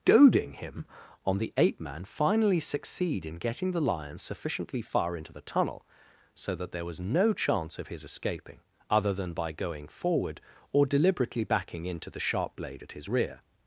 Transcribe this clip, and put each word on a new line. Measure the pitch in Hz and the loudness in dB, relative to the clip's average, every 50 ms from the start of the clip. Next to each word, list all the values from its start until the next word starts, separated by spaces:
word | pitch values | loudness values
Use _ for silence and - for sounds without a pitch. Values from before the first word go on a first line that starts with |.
| _ | _
Goading | - 175 247 285 254 139 98 73 71 71 | 8 10 10 10 10 10 6 0 0 -10
him | - 87 78 - - - _ - - - - - _ _ | -10 -12 -10 -10 -10 -12 _ -16 -20 -20 -20 -20 _ _
on | 95 95 | 0 0
the | 98 - - _ | 0 0 -2 _
ape | 127 156 190 - _ | 2 2 2 2 _
man | 82 71 69 78 92 | -8 -8 -8 -8 -10
finally | - - - 151 160 208 226 220 208 190 165 | -12 -4 0 0 2 2 4 4 2 2 2
succeed | - - - 143 - - - - 180 175 135 95 80 | 0 -2 -4 -2 -2 -2 -2 0 0 -2 -2 -2 -4
in | 80 82 | -6 -8
getting | 85 - 117 120 - 180 185 | -4 -4 -4 -4 -2 -4 -2
the | 175 170 | 0 0
lion | 156 117 87 78 76 71 78 | 0 0 0 -2 -6 -8 -8
sufficiently | 85 - - 101 - - 156 - - 85 - - 123 | -8 -6 -8 -8 -6 -4 -6 -4 -4 -6 -6 -6 -6
far | 107 - - 107 87 87 87 | -6 0 0 0 0 0 -2
into | 82 - - | -4 -8 -10
the | 78 73 | -12 -14
tunnel | - - - 180 170 98 57 52 _ _ - - - - - _ _ _ _ | -14 -4 0 0 0 0 -2 -8 _ _ -20 -20 -20 -20 -20 _ _ _ _
so | - - - 92 | -8 -6 -6 -4
that | 82 90 87 | -4 -4 -6
there | - 85 87 | -4 -6 -4
was | 87 85 78 | -4 -6 -6
no | 90 95 123 170 202 226 208 | -4 -2 0 2 2 2 2
chance | - - - 120 90 80 80 - | 0 0 0 0 0 -2 -4 -8
of | - 82 - | -10 -8 -8
his | 87 78 78 | -8 -8 -6
escaping | 73 - - - 107 87 80 _ - 76 - _ _ _ _ _ _ | -6 -8 -4 -4 -4 -4 -4 _ -16 -20 -20 _ _ _ _ _ _
other | 110 107 95 104 95 | 2 2 4 2 -2
than | 95 92 87 82 | 0 -4 -4 -4
by | 85 82 82 | -4 -4 -4
going | 80 - 98 87 80 73 73 | -4 -4 -6 -6 -4 -6 -10
forward | 73 - - - 175 175 135 92 80 78 - _ - - - - _ - | -14 -12 -6 -4 -2 0 0 -2 -4 -6 -10 _ -20 -20 -20 -14 _ 2
or | 143 143 | 2 4
deliberately | 139 143 143 156 190 185 - 127 - - 117 110 | 4 4 4 4 4 4 2 -2 0 0 -4 0
backing | - 110 98 - - - 82 85 | 2 0 0 0 -4 -8 -6 -4
into | 90 87 82 - | -4 -4 -6 -8
the | - 71 78 | -10 -8 -6
sharp | - - - 101 90 - _ | -4 -2 0 0 -2 -2 _
blade | - 82 71 69 69 | -8 -8 -8 -8 -12
at | - - | -14 -12
his | - 78 80 | -12 -12 -6
rear. | 98 113 127 104 69 65 64 _ _ _ _ _ | -2 0 0 0 0 -2 -14 _ _ _ _ _